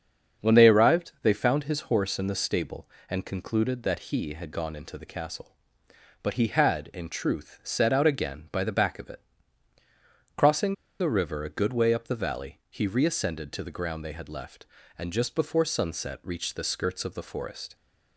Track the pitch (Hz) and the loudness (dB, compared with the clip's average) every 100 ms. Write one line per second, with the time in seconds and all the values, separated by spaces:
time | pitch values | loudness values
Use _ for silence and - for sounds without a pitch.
0 | _ _ _ _ 110 113 117 107 117 170 | _ _ _ _ 6 10 10 10 6 4
1 | - _ 113 101 123 143 135 151 - 110 | -2 _ 2 4 2 2 0 -6 0 0
2 | 95 - 95 98 - 92 78 78 - - | 0 -2 -2 -2 -2 -2 -2 -8 -14 -20
3 | - 95 - 98 - 110 113 127 98 87 | -6 -6 -4 -8 -2 0 0 -2 -4 -4
4 | - 135 80 76 82 85 80 76 76 76 | -4 -4 -4 -8 -8 -6 -6 -6 -10 -12
5 | 76 - 82 - - _ _ _ _ - | -10 -10 -10 -12 -16 _ _ _ _ -20
6 | - _ - - 117 - 143 80 73 - | -20 _ -4 0 0 4 2 2 -6 -10
7 | 82 - 160 85 - - - - 113 131 | -8 -4 -4 -4 -8 -16 -10 0 2 4
8 | 151 139 76 69 80 95 95 101 98 - | 2 0 -6 -6 -8 -4 -2 0 0 -2
9 | - - _ _ _ _ _ _ _ _ | -16 -16 _ _ _ _ _ _ _ _
10 | _ _ _ - 147 151 196 196 _ _ | _ _ _ 4 4 4 -2 -4 _ _
11 | 175 107 82 76 76 - 104 123 117 117 | 0 0 0 -4 -6 -2 -2 2 2 0
12 | - 117 85 62 69 - _ - 101 113 | -2 -4 -4 -4 -10 -14 _ -4 -2 2
13 | 156 - 92 78 76 - 85 80 85 80 | 0 0 -4 -4 -10 -10 -10 -6 -6 -6
14 | 78 76 73 76 65 - - - - - | -8 -10 -10 -10 -10 -16 -20 -20 -20 -8
15 | 87 98 123 - 151 160 160 - 85 85 | -4 -2 -2 -2 0 0 0 -2 -2 -4
16 | 73 67 - 85 - - 80 - 92 - | -10 -10 -8 -6 -6 -6 -6 -2 -4 -4
17 | 92 - - 76 - - - - _ _ | -8 -8 -8 -8 -8 -10 -16 -18 _ _
18 | _ | _